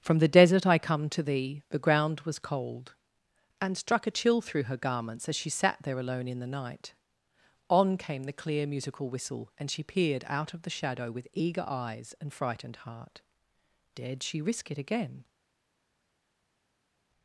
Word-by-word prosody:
From 165 - +3
the 160 0 +7
desert 180 +3 +10
I 175 -3 +7
come 155 -2 -1
to 170 - -1
thee! 140 -1 -3
The - - -1
ground 150 0 +3
was 160 -3 -5
cold, - - -7 0.7
and 190 -1 -1
struck 230 +4 +1
a - - +1
chill 235 +1 +3
through 150 -8 -2
her 130 0 -5
garments 120 +1 -4
as 155 - -1
she 160 - -3
sat 195 +6 +1
there 135 -2 -4
alone 125 0 -4
in 125 0 -6
the 125 - -8
night. 130 -2 -9 0.7
On 190 +1 +5
came 150 -7 -7
the 145 +1 -8
clear, 150 0 -2
musical 140 -1 -6
whistle, 130 0 -7
and 145 -1 -7
she 155 +2 -3
peered 155 -8 0
out 150 +4 -4
of 170 - -14
the 175 - -7
shadow 125 -5 -4
with 125 +1 -10
eager 170 +2 -2
eyes 120 -4 -7
and 145 -3 -10
frightened 120 -1 -6
heart. 115 -3 -16 0.7
Dared 130 0 -8
she 160 - -3
risk 225 +1 -3
it 145 - -6
again? 65 - -4
145 Hz, 175 wpm, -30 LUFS, 125-165 Hz, 0.7 s, desert